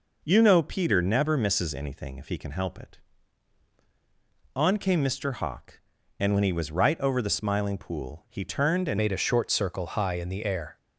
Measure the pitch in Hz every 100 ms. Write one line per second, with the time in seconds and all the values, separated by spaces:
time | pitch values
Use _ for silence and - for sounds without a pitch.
0 | _ _ - 208 226 175 - - 170 95
1 | 90 113 147 151 104 - 82 69 71 67
2 | 69 67 69 85 73 73 92 - - -
3 | _ _ _ _ _ _ _ _ _ _
4 | _ _ _ _ _ 123 160 202 190 175
5 | 139 - 139 120 78 60 - - _ _
6 | _ _ 101 101 98 85 76 80 117 165
7 | 139 127 101 - 107 101 104 98 - 78
8 | 64 73 _ - 95 - 143 180 175 101
9 | 107 95 - 120 - - 95 - 87 -
10 | 95 90 87 95 107 92 76 - _